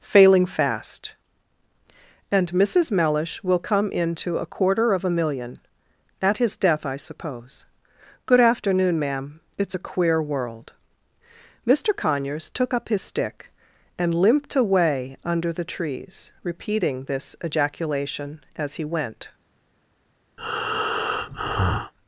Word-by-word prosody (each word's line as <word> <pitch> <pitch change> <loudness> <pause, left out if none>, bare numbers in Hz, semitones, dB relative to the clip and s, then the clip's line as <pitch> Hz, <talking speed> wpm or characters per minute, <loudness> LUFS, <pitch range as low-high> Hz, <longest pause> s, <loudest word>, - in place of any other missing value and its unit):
"Failing 190 -2 +8
fast. 185 - -3 1.2
And 190 -4 +2
Missus 205 - +3
Mellish 165 -5 0
will 185 -1 +3
come 200 +2 0
into 170 0 -1
a - - -5
quarter 195 +4 +2
of 185 0 -1
a 180 - +1
million, 145 -8 -2 0.6
at 200 +2 +3
his 235 -4 +1
death, 155 -5 +2
I 135 - -3
suppose. 140 -4 -9 0.6
Good 250 -1 +6
afternoon, 195 -7 +4
ma'am. 140 +1 -4 0.2
It's 195 -1 -1
a 185 - -5
queer 165 -3 +1
world." 125 -6 -5 0.9
Mister 290 - +4
Conyers 145 - -2
took 250 0 -1
up 240 - -2
his 210 -4 +2
stick, - - -3 0.5
and 175 -1 0
limped 245 +12 +3
away 165 - +2
under 170 0 -1
the 175 +1 -4
trees, 160 +3 -6
repeating 175 - -2
this 135 0 -4
ejaculation 145 -2 -2 0.2
as 145 -2 -4
he 160 - -5
went. 155 0 -5
170 Hz, 115 wpm, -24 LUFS, 150-195 Hz, 1.2 s, Failing